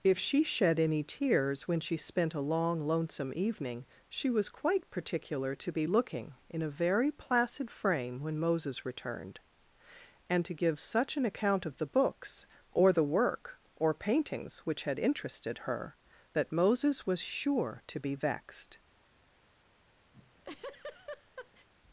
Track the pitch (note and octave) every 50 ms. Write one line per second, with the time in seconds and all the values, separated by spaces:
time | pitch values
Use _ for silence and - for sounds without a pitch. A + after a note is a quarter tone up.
0 | - F#3+ F#3 F#3 - - - C#4 D#4 - - - G3+ E3 E3 D#3+ D#3+ D#3 D#3 D3+
1 | D3+ - - - C#4 C4+ A3+ D3+ C3+ C#3 C#3 C#3 - - E3+ E3 - - E3+ D3+
2 | - - - F#3 E3+ D#3+ D#3+ D3+ C#3 C#3+ D#3+ E3 E3 E3+ E3+ D#3+ D3 D3 D#3+ E3
3 | E3 D#3+ - - - C3+ - D#3+ F#3+ A3+ A3+ - C#3 B2 A#2+ A#2+ C3 _ - -
4 | _ _ - - - C4 A#3 A3 G3 - - - - D#4+ G4+ F#4 - _ - F#3
5 | D#3+ - - D#3 - - D#3 C3+ C3+ C3+ C#3 - - F3+ D3+ D#3+ D#3 D#3+ F#3 A3+
6 | B3 - E3+ B2 A2 - C3+ - _ _ - D#3+ D#3+ D#3 C#3+ D3+ E3+ F3 F#3+ A3
7 | C4 D4 - - - - B3 A#3+ A#3+ A#3+ - - C4+ A3 - - - G3+ F3 C#3
8 | B2 B2 B2 C3 D3 D#3 D#3 D3+ D#3+ E3+ E3+ E3 D#3 C#3+ B2+ - - C3 B2 -
9 | - B2+ A#2+ - E2+ F#2+ - - _ _ _ _ _ _ _ _ - - - -
10 | - - _ _ _ - F3 F3 F3 - E3+ D3 F3+ E3 D3+ - - - - A3
11 | C4+ - - D4+ B3+ G#3+ - - G#3+ G3+ G3 F#3+ - D#3+ C3+ - D#3 C#3 - B3+
12 | C4+ - - _ - - - - - _ - - _ _ _ - F#3 F#3+ F3 F3
13 | D3+ C#3+ D3 G3 B3 - D#2 - _ - - _ _ _ _ - D#3+ D#3+ D#3 _
14 | - G#3 A#3 D#4+ D4 - - A#2+ - - - - - E3 D#3 - - D3+ C3 C#3
15 | - A#3+ D4 - - B2+ - - - A2+ A#2 - - - B2 A#2 - C#3+ - _
16 | _ _ - - _ _ _ D#3 C#3+ - D#3 E3 F3 G3 A#3+ B3 - D4 C4+ -
17 | - - F#3 F3 - - - - - C#4+ C#4+ B3+ D#3 A2+ A#2 B2 _ - - C#3+
18 | C3 C#3 C#3 C#3 - D3 A#2+ - _ - - - - - - - _ _ _ _
19 | _ _ _ _ _ _ _ _ _ _ _ _ _ _ _ _ _ _ _ _
20 | _ _ _ - - _ _ _ _ - D4+ - - C#5 C#5 - - D5 - F5
21 | F5 D#5 D5 - _ _ _ - A#4 _ _ - - _ _ _ _ -